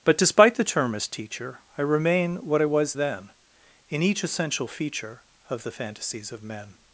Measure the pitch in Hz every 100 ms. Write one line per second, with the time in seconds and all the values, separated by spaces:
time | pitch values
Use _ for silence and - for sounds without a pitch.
0 | - 156 185 - 220 226 - 165 127 107
1 | - - 107 - 123 127 _ - 143 151
2 | 160 180 175 175 - 151 151 151 151 135
3 | 143 101 101 _ _ _ _ _ _ 147
4 | 185 202 165 - 160 - 120 - 151 -
5 | 110 120 _ _ - 120 117 - 113 107
6 | - 117 107 117 110 107 104 98 _